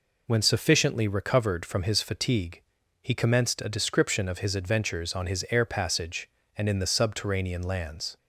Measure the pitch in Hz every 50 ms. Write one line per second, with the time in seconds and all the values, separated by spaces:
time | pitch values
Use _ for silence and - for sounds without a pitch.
0 | _ _ _ _ _ - 117 110 104 - - 107 - - 156 - - 143 - 113
1 | 110 104 98 101 - - - 131 110 107 90 85 - - - 101 80 98 104 -
2 | - - 104 - - - 127 107 90 87 82 - _ _ _ _ _ _ _ _
3 | _ - 123 - - 117 120 123 120 - - - - 107 107 107 - - - -
4 | 151 - - - 98 92 90 - - 104 95 98 90 90 110 110 104 - - 85
5 | 85 87 - 95 90 90 98 92 - - 117 120 117 - - 104 92 87 - -
6 | 85 82 85 - - _ _ _ _ _ _ - 104 104 101 95 92 - - -
7 | 117 107 101 - - 101 98 95 92 90 87 87 87 90 95 92 85 76 76 82
8 | - - - _ _